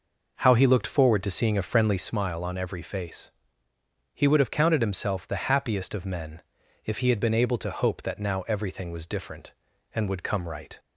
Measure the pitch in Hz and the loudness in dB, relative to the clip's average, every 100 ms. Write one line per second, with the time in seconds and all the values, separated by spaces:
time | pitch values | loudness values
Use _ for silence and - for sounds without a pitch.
0 | _ _ _ - 131 120 131 127 - - | _ _ _ 2 4 6 6 4 2 2
1 | 131 107 98 - 113 104 - 113 110 98 | 4 4 0 0 2 0 2 2 2 2
2 | - 107 95 85 87 92 92 90 - 98 | 0 -2 -2 -2 -4 -4 -6 -6 -6 -6
3 | 87 - - _ _ _ _ _ _ _ | -6 -10 -12 _ _ _ _ _ _ _
4 | _ _ 143 147 131 - 160 156 110 98 | _ _ 2 4 2 2 2 2 0 0
5 | 101 95 - 95 - 139 - 101 - 98 | -2 -4 -4 -6 0 0 2 -2 -2 -6
6 | 90 87 80 80 _ _ _ _ - 107 | -4 -6 -6 -12 _ _ _ _ -6 0
7 | 123 113 113 110 120 120 101 - 120 - | 0 2 2 2 2 0 -4 0 0 0
8 | - 90 104 95 - 104 101 - 87 85 | -6 -4 -2 -2 -2 -4 -4 -6 -6 -6
9 | 82 98 - 80 - _ _ _ _ 113 | -4 -6 -6 -14 -16 _ _ _ _ -4
10 | 101 92 - 101 87 76 73 - _ | -2 -2 -2 -4 -4 -8 -10 -18 _